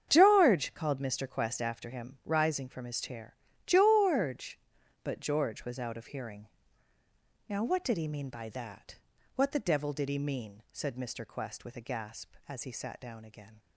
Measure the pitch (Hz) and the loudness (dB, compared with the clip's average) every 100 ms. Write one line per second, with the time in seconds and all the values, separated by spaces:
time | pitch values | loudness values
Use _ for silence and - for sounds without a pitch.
0 | _ 311 392 415 320 165 - - 156 139 | _ 8 10 10 8 6 0 -4 -2 -2
1 | 135 - 135 - 113 - 117 117 117 127 | -2 -4 -4 -2 -2 -2 -4 -4 -10 -10
2 | 117 - - 160 156 147 127 - 123 - | -12 -14 -2 2 2 -2 -8 -8 -8 -8
3 | - 120 107 _ _ _ - 359 427 440 | -8 -10 -12 _ _ _ 2 6 8 6
4 | 392 277 143 127 - - _ _ _ _ | 4 2 0 -4 -12 -16 _ _ _ _
5 | 147 117 - 147 131 - 123 123 120 113 | -8 -6 -2 0 0 -4 -8 -6 -6 -6
6 | - 139 120 104 110 _ _ _ _ _ | -8 -8 -8 -12 -18 _ _ _ _ _
7 | _ _ _ _ - 202 233 359 359 180 | _ _ _ _ -4 -2 2 0 2 0
8 | 156 147 139 120 113 127 113 101 - - | 0 -4 -6 -6 -8 -6 -8 -12 -18 -20
9 | _ _ _ - 277 247 180 147 147 143 | _ _ _ 0 0 2 2 2 0 -2
10 | 139 143 143 135 107 101 _ - 147 123 | -2 -2 -2 -4 -6 -14 _ -6 -6 -4
11 | 123 - 113 - 110 - 117 120 117 120 | -8 -8 -8 -6 -6 -8 -12 -10 -6 -6
12 | 107 - - - - 135 131 - 127 - | -6 -12 -18 -20 -12 -10 -8 -8 -8 -8
13 | 123 113 110 107 101 107 _ | -12 -12 -14 -18 -20 -20 _